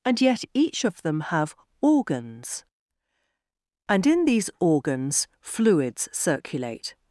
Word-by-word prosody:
And 250 Hz, -1 st, +1 dB
yet 260 Hz, -3 st, +3 dB
each 290 Hz, 0 st, +1 dB
of 235 Hz, -, -2 dB
them 155 Hz, -2 st, -2 dB
have 155 Hz, -1 st, -2 dB, 0.3 s
organs. 130 Hz, -, 0 dB, 1.2 s
And 200 Hz, -2 st, +3 dB
in 330 Hz, +3 st, +5 dB
these 230 Hz, -, +2 dB
organs 145 Hz, -4 st, +2 dB
fluids 175 Hz, -, +1 dB
circulate. 120 Hz, -3 st, -3 dB
175 Hz, 110 wpm, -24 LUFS, -, 1.2 s, in